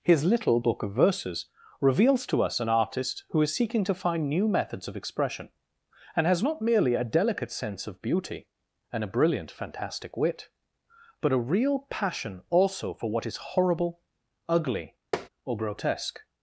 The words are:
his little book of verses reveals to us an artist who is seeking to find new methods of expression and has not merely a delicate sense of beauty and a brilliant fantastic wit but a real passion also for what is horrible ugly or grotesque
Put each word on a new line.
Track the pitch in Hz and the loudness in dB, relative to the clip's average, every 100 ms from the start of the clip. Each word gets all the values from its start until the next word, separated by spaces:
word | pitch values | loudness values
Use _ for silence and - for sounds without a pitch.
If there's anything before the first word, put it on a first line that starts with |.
his | - 160 | 4 4
little | 156 233 - 120 | 4 2 4 4
book | 117 107 | 2 0
of | 104 | -2
verses | 104 175 - 92 85 - _ - _ | 2 2 2 -6 -8 -12 _ -20 _
reveals | 135 131 247 269 - | 2 4 4 4 0
to | 131 | 2
us | 92 - | 2 0
an | 113 | 0
artist | 113 110 - 131 - _ | 2 2 -2 -6 -8 _
who | 156 | 0
is | 151 | 0
seeking | - 233 226 | 0 0 0
to | 196 | 0
find | 180 175 170 143 | -2 -2 0 0
new | 156 220 | 0 2
methods | 180 107 98 - | 0 -2 -6 -8
of | |
expression | 98 - - 147 - - _ _ _ _ _ - | -8 -8 -4 -4 -4 -14 _ _ _ _ _ -6
and | - | 0
has | 160 170 | 2 2
not | 247 214 | 0 0
merely | 220 226 135 | 2 4 4
a | 117 | 2
delicate | 117 156 220 - 123 | 2 2 2 -2 -6
sense | - 113 98 | -6 -6 -6
of | - 95 | -10 -8
beauty | 110 180 - 78 - _ _ _ _ | -2 -2 -2 -10 -12 _ _ _ _
and | 110 | -6
a | 104 | -4
brilliant | 117 160 123 82 | 0 2 0 -6
fantastic | - 95 - 101 - - - | -10 -10 -8 -10 -8 -10 -2
wit | 160 - - _ _ _ _ _ - _ | -4 -4 -16 _ _ _ _ _ -20 _
but | 143 | 0
a | 127 | 0
real | 120 190 269 277 _ | 2 2 2 0 _
passion | - 190 - 104 92 _ | -4 -4 -4 -8 -10 _
also | 170 190 - 101 | 4 4 0 -6
for | 85 113 | -4 -2
what | 113 | -2
is | 113 - | -4 -8
horrible | - - 180 165 175 - _ _ _ _ - | -2 0 2 2 -2 -4 _ _ _ _ 0
ugly | 170 139 101 80 _ _ - - _ | 0 2 -4 -6 _ _ -6 -6 _
or | - 110 | -6 -4
grotesque | 110 104 151 107 - - _ _ | -4 -2 -4 -4 -6 -12 _ _